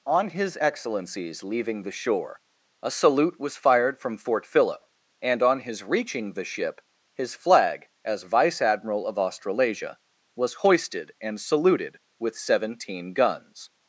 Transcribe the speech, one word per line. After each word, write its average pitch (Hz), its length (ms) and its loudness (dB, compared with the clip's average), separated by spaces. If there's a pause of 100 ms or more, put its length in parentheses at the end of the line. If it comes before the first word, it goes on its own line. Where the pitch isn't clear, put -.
On 175 240 2
His 180 320 -4
Excellency's 95 800 -4
leaving 107 380 -4
the 98 100 -8
shore 95 480 -2 (420)
a 123 80 -4
salute 151 480 2
was 139 200 -8
fired 127 420 2
from 113 160 -6
Fort 107 320 -4
Phillip, 120 340 2 (400)
and 123 220 0
on 127 160 4
his 117 240 -10
reaching 117 520 -4
the 92 100 -6
ship, - 360 -6 (320)
his 127 220 -6
flag 101 540 4 (160)
as 104 180 -2
Vice 123 400 2
Admiral 107 420 0
of 104 140 -4
Australasia 98 800 -2 (380)
was 120 260 -4
hoisted 160 480 2 (100)
and 107 200 -8
saluted 151 580 2 (220)
with 113 180 -4
seventeen 101 760 -4
guns. 98 560 -2 (200)